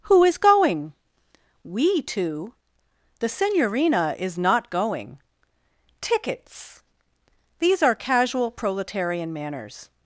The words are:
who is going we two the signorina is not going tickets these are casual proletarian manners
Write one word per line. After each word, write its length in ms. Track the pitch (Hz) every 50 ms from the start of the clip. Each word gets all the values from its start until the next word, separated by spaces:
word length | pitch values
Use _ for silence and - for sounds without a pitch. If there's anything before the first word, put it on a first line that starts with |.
| _
who 200 | - 392 359 349
is 140 | 359 330
going 560 | - - 403 403 403 381 285 175 151 147 156 - _ _ _ _ _ _ _ _ _ _ _ _ _ _
we 380 | 165 175 214 285 359 403 320
two 520 | - - - 202 180 160 151 151 170 233 _ _ _ _ _ _ _ _ _ _ _ _ _ _
the 100 | 226 226
signorina 880 | - - 392 415 415 359 254 208 202 254 311 339 269 185 165 156 -
is 180 | - 185 185 165
not 360 | 170 180 180 214 240 226 _
going 480 | - 175 208 226 185 127 101 - - - _ _ _ _ _ _ _ _ _ _ _ _ _ _ _ _
tickets 800 | - - 453 440 427 220 151 - _ _ - - - - - - _ _ _ _ _ _ _ _ _ _ _ _ _ _ _ _
these 240 | 330 349 381 - 320
are 100 | 262 220
casual 560 | - - 254 269 247 254 247 - 254 240 226
proletarian 840 | 233 - - 202 190 196 190 - - 202 180 175 175 175 165 165
manners 600 | 160 151 147 147 147 131 110 104 - - - _ _ _ _